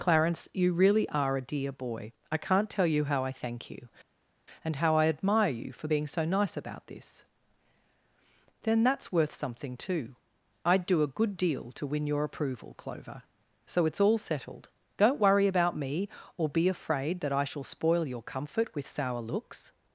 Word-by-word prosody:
"Clarence, 165 -1 +3
you 180 -1 +2
really 195 +5 +5
are 135 -2 +1
a 130 - -5
dear 140 +1 -3
boy! 120 -5 -7 0.2
I 160 - +2
can't 195 +6 +1
tell 185 -4 +2
you 150 -2 +2
how 140 -2 0
I 130 - -2
thank 120 -2 -8
you, 125 - -12 0.8
and 160 -2 -3
how 160 +1 +3
I 155 0 +5
admire 200 +4 +3
you 125 +2 -7
for 155 - -8
being 150 -1 +1
so 160 +2 -1
nice 195 +4 +1
about - - -8
this." - - -12 1.4
"Then 225 0 +3
that's 260 -3 +1
worth 160 -4 +2
something, 125 -2 -6
too. 140 -6 -4 0.5
I'd 180 0 +4
do 175 -5 +3
a 145 -3 0
good 215 -3 0
deal 155 -9 -1
to 145 - -6
win 150 +1 -2
your 150 0 0
approval, 140 -5 -5
Clover. - - -11 0.4
So 175 -3 +2
it's 160 - -4
all 215 +2 +5
settled. 155 - -6 0.3
Don't 230 +8 +5
worry 200 0 +6
about 175 -2 +2
me, 150 +8 -3 0.3
or 160 -2 +1
be 165 +4 +2
afraid 165 -1 -1
that 140 -1 -1
I 140 +1 +2
shall 140 0 -6
spoil 165 +3 +1
your 125 -4 -6
comfort 150 - -3
with 145 - -4
sour 125 -4 -3
looks. 115 - -7
155 Hz, 185 wpm, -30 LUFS, 140-185 Hz, 1.4 s, worry